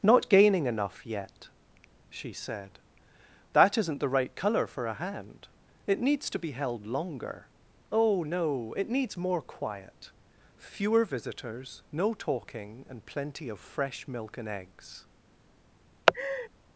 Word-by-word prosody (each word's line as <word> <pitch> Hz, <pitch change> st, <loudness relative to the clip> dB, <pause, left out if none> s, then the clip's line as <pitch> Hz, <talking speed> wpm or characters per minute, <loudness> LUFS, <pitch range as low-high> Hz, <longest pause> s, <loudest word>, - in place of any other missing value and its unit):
"Not 225 Hz, +5 st, +7 dB
gaining 195 Hz, -5 st, +8 dB
enough 110 Hz, -5 st, -3 dB
yet," 105 Hz, -4 st, -8 dB, 0.6 s
she -, -, -9 dB
said. 100 Hz, -2 st, -8 dB, 0.7 s
"That 200 Hz, +4 st, +8 dB
isn't 165 Hz, -9 st, 0 dB
the -, -, 0 dB
right 130 Hz, -1 st, +1 dB
color 205 Hz, +4 st, +2 dB
for 125 Hz, -3 st, -6 dB
a 110 Hz, -, -2 dB
hand." 185 Hz, -, -8 dB, 0.4 s
"It 195 Hz, -1 st, +2 dB
needs 280 Hz, +3 st, +2 dB
to -, -, -3 dB
be 165 Hz, -4 st, -5 dB
held 120 Hz, -5 st, -4 dB
longer." 135 Hz, +4 st, -5 dB, 0.4 s
"Oh, 220 Hz, -5 st, +4 dB
no, 150 Hz, -8 st, -1 dB
it 195 Hz, -, 0 dB
needs 255 Hz, -4 st, -1 dB
more 180 Hz, -2 st, 0 dB
quiet. 100 Hz, -6 st, -9 dB, 0.4 s
Fewer 225 Hz, +3 st, +2 dB
visitors, 125 Hz, -, -7 dB
no 200 Hz, +9 st, +1 dB
talking, 115 Hz, -, -6 dB
and 120 Hz, -4 st, -14 dB
plenty 145 Hz, -2 st, -7 dB
of 105 Hz, -4 st, -8 dB
fresh 140 Hz, 0 st, -5 dB
milk 115 Hz, -4 st, -8 dB
and 115 Hz, -3 st, -7 dB
eggs." 95 Hz, -3 st, -10 dB
140 Hz, 130 wpm, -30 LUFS, -, 0.7 s, gaining